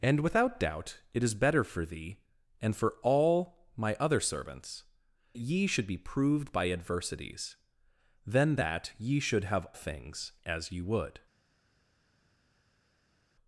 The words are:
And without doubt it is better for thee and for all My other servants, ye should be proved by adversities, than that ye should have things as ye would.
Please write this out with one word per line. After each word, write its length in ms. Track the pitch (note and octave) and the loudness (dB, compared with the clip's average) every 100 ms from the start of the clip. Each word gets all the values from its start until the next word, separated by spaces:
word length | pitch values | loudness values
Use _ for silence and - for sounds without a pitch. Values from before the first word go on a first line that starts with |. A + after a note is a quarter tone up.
And 200 | B2 D3 | 4 4
without 380 | D#3+ A3 B3 B3 | 4 4 2 2
doubt 420 | E2 D2+ - - _ | -2 -2 -10 -16 _
it 100 | A#2+ | 0
is 120 | A#2+ | 0
better 280 | G#2+ C3+ D#3 | 4 4 4
for 220 | A2 F#2 | 2 -2
thee 380 | D#2+ D#2+ D#2+ F#2+ _ _ _ _ | -4 -6 -10 -12 _ _ _ _
and 160 | A2 | -2
for 220 | G#2+ A2 - | 2 0 0
all 640 | A#2+ C#3 D#3+ F3 F3 - - | 2 4 6 4 0 -10 -16
My 200 | - A2 | -4 -2
other 240 | G#2+ D3+ B2+ | 0 2 2
servants, 640 | - D2 C#2 C2 - - - _ _ _ _ A#2+ | 2 -4 -8 -12 -14 -16 -16 _ _ _ _ -10
ye 300 | A#2 F3+ G3 | -2 0 2
should 200 | - G2+ | 0 -2
be 120 | F2+ | -6
proved 520 | - - C#3 D3 C#3+ | -4 0 2 2 0
by 200 | F2+ F2+ | 0 0
adversities, 840 | F2+ E2+ F2 - - - - - - _ _ _ _ _ _ | -2 -2 -4 -2 -8 -10 -10 -12 -14 _ _ _ _ _ _
than 300 | - B2 D#3 | 0 2 4
that 380 | C#3 D#2 E2 - - | 2 0 -2 -6 -8
ye 200 | A2+ C#3+ | -2 0
should 260 | - A2 | 2 0
have 220 | G2 G2 E2+ | 2 -2 -2
things 600 | - - D2+ B1 D#2 - _ - | -10 -8 -8 -10 -12 -12 _ -6
as 260 | E2 D#2+ | -6 -6
ye 80 | F2+ | -8
would. 400 | F2 A2 D2 - _ _ _ _ _ _ _ _ _ _ _ _ _ _ _ _ _ _ _ _ _ _ | -2 -2 -2 -10 _ _ _ _ _ _ _ _ _ _ _ _ _ _ _ _ _ _ _ _ _ _